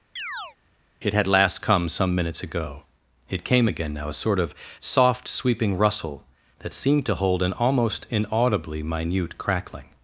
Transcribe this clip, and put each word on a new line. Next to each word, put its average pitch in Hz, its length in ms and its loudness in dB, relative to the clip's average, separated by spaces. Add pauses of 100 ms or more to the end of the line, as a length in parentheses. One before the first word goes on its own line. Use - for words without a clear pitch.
(1040)
It 101 120 -2
had 104 120 2
last 95 320 4
come 87 300 2
some 92 260 0
minutes 85 300 -2
ago; 76 380 -6 (460)
it 98 140 -4
came 127 240 2
again 78 300 -2
now 76 140 -6
a 73 120 -6
sort 101 180 2
of 85 140 -2 (260)
soft - 480 2
sweeping 107 500 0
rustle 87 460 0 (340)
that - 160 -8
seemed 143 320 2
to 98 80 2
hold 92 280 2
an 92 120 0
almost 120 560 0
inaudibly 104 720 0
minute 82 560 -2
crackling. 90 480 -4 (180)